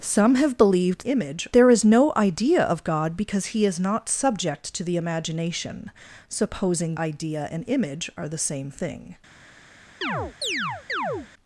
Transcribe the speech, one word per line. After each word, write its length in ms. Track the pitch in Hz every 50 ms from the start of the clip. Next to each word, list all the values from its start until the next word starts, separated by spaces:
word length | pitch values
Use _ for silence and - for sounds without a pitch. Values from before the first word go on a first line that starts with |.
| -
Some 300 | - - 214 202 233 269
have 220 | 247 302 294 247
believed 460 | - 220 196 190 180 180 180 180 - -
image 440 | - 285 247 165 139 143 170 - -
there 180 | - 247 247 247
is 140 | 240 214 -
no 280 | 214 220 233 277 302 -
idea 480 | - 208 196 160 - 208 285 359 330 -
of 180 | - 170 160
God 340 | _ - 160 156 156 160 165
because 300 | 180 208 - 208 196 -
he 200 | - - 220 208
is 120 | 196 170 165
not 300 | 185 190 214 226 - -
subject 680 | - - - 269 226 180 - 165 143 - - - -
to 80 | -
the 140 | 180 180 175
imagination, 960 | 170 165 170 165 165 160 170 160 165 165 175 165 - - - - - - 196 _ - - - - - - _
supposing 680 | - - 220 - - - 208 185 175 160 175 160 160
idea 520 | 160 165 160 151 143 165 156 151 151 147 -
and 140 | - 165 -
image 440 | - 247 285 190 143 139 165 - - _
are 120 | - - 147
the 100 | 160 156
same 320 | - - 147 135 135 139
thing. 460 | 139 - 180 147 - - - - 180 _ _ - - - - - - - - - - - - - - - - 269 - - 415 - - - - - - - - - 855 659 - - - 1077 960 679 494 359 254 202 - _ _